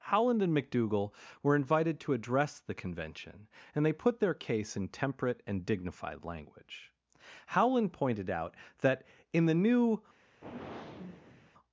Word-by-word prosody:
Howland 225 Hz, +2 st, +4 dB
and 175 Hz, -5 st, +2 dB
McDougall 110 Hz, -7 st, 0 dB, 0.3 s
were 145 Hz, +1 st, +5 dB
invited 155 Hz, +2 st, +2 dB
to 145 Hz, -, 0 dB
address 130 Hz, +5 st, 0 dB
the 105 Hz, -, -8 dB
convention, 90 Hz, +2 st, -10 dB, 0.3 s
and 150 Hz, +1 st, +2 dB
they 155 Hz, -, +4 dB
put 235 Hz, +9 st, +1 dB
their 205 Hz, -6 st, +3 dB
case 110 Hz, -6 st, -4 dB
in 95 Hz, -2 st, -4 dB
temperate 130 Hz, +1 st, -3 dB
and 95 Hz, -3 st, -5 dB
dignified 90 Hz, -7 st, -5 dB
language. 85 Hz, -3 st, -13 dB, 0.5 s
Howland 230 Hz, -5 st, +4 dB
pointed 120 Hz, -, -2 dB
out -, -, -4 dB, 0.3 s
that 135 Hz, -1 st, +3 dB, 0.3 s
in 165 Hz, 0 st, +5 dB
the 160 Hz, -, +5 dB
new 220 Hz, +3 st, +4 dB
140 Hz, 135 wpm, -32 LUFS, 105-170 Hz, 0.5 s, were